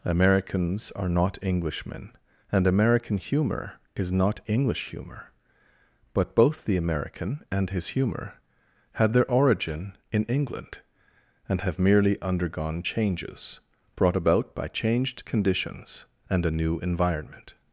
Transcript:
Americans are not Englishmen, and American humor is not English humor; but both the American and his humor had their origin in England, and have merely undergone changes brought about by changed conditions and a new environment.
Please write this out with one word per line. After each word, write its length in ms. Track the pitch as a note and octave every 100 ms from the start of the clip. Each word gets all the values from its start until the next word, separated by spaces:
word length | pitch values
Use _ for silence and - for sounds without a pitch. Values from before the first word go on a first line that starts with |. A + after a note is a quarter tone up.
Americans 880 | - E2+ F#2 G2 - F#2+ F2 G2+ -
are 180 | - F#2
not 280 | F2 F#2 -
Englishmen, 680 | F#2+ F2+ E2 - - - - _ _ _ _
and 140 | G2+
American 520 | F#2 F#2+ A2+ A#2+ - G2+
humor 640 | - C#3+ C3+ - - - _
is 160 | - F2+
not 300 | F#2 F#2+ G#2 -
English 420 | A2 C#3 E2+ -
humor; 420 | - - - - _ _ _ _ _ _ _ _
but 200 | - F2+
both 320 | - B2+ D3+
the 120 | - F#2
American 680 | E2+ D#2 - - F2+ D3 -
and 180 | G2 F#2+
his 200 | F#2 -
humor 500 | C3 C3 - - - _ _ _ _ _
had 200 | - A2
their 160 | A#2+ -
origin 680 | B2 C#3 G#2 - D#2 G2 - _
in 140 | G#2+
England, 540 | A2 C3+ C#3+ - - - _ _ _ _ _ _ -
and 140 | F#2
have 160 | F#2+ F2
merely 420 | F#2 G#2 G2+ G2+
undergone 600 | G2 F#2 F2 E2+ D#2 D#2+
changes 800 | F2 - G#2+ E2+ - - - - _ _ _
brought 200 | - F2+
about 400 | F2+ E2 F#2 B2+
by 120 | - D2+
changed 580 | - A2 A#2+ C3 -
conditions 800 | - A2 F#2+ F2+ - - - - - _ _
and 160 | F#2
a 60 | E2
new 280 | D#2+ D#2+ E2
environment. 760 | F2+ E2+ F2 D#2 C2 - - _ _